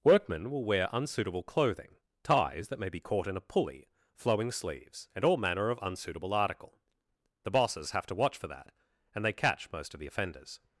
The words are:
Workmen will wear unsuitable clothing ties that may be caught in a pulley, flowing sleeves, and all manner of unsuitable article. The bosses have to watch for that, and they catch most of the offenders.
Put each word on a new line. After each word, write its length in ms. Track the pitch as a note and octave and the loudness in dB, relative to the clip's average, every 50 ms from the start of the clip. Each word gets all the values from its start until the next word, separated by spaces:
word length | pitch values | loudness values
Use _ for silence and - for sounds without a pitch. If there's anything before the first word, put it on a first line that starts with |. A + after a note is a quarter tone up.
| _ | _
Workmen 460 | D#3 F#3 G#3 - - F2 D#2 F2+ B2 | 8 8 8 6 0 -4 -4 -4 -4
will 140 | C#3+ C#3 A#2+ | -4 -2 0
wear 260 | G#2 G2+ F#2+ F#2 G2+ | 2 2 2 2 2
unsuitable 520 | - A#2+ C#3+ D3 - - A2 G2 F2 F2+ - | 0 -2 -2 -2 -2 -2 -2 -2 -4 -6 -8
clothing 460 | - - D#3+ D3 A#2+ F#2 - - - - _ _ _ _ _ _ | -2 0 2 2 2 2 -2 -10 -18 -20 _ _ _ _ _ _
ties 460 | - D3+ C3 E2+ C2+ C2 D#2 G#2 - | 2 4 4 4 0 -2 -8 -8 -8
that 100 | C3+ C3+ | -6 -6
may 100 | G2+ F#2+ | -6 -6
be 100 | F2+ E2+ | -6 -8
caught 280 | _ - G#2+ G2 F2 | _ -2 -2 -2 0
in 80 | G2 F#2+ | -2 -6
a 60 | F#2+ | -6
pulley, 460 | _ - - G3 C#3 D2+ C2+ C#2 - _ _ _ _ _ _ | _ 0 0 0 0 0 -4 -12 -20 _ _ _ _ _ _
flowing 360 | - - A#2+ A2 G#2 A2+ B2 | -4 0 2 2 2 2 -2
sleeves, 580 | A#2+ - - F2 D2 B1 - - - - - _ _ | -4 -4 -6 -6 -6 -6 -12 -16 -16 -18 -18 _ _
and 120 | F#2+ G#2 | 2 2
all 120 | E3 F#3 | 2 4
manner 320 | C3+ G2+ F2+ F2 F#2+ G#2 A2+ | 4 2 0 0 2 0 0
of 100 | A#2+ - | 0 -2
unsuitable 520 | G2+ F#2 F#2 - - - D#2 D#2+ E2+ F#2 G2+ | -2 -4 -4 -4 -8 -10 -8 -8 -4 0 2
article. 440 | G#2 G#2 F#2 D#2+ _ - - _ _ _ _ _ _ _ _ _ _ _ _ _ _ _ | 2 2 0 -2 _ -14 -20 _ _ _ _ _ _ _ _ _ _ _ _ _ _ _
The 80 | G#2 | 0
bosses 400 | G2 C3 A#2+ A2 - - D2+ - | 2 2 2 2 0 -8 -8 -4
have 140 | - F#2+ - | -4 -4 -4
to 80 | - F#2+ | -2 -2
watch 220 | F2+ C3 C3+ - | 0 0 0 0
for 100 | - - | -4 -10
that, 240 | D#2+ C#2+ C2+ C#2 - _ _ _ _ _ _ _ _ _ | -10 -10 -14 -16 -20 _ _ _ _ _ _ _ _ _
and 120 | G#2+ G#2 | -2 -2
they 80 | A2 G#2 | -2 -2
catch 380 | - - C3 D#2+ - - - | 2 0 0 0 0 -10 -10
most 220 | - D#2+ C#2+ - - | -10 -10 -10 -10 -12
of 60 | D2 | -12
the 80 | D2+ | -12
offenders. 520 | C#2 - - G2+ F#2 D2+ C2 C2+ - - - _ _ _ _ | -8 -4 -4 -4 -4 -6 -12 -16 -16 -18 -18 _ _ _ _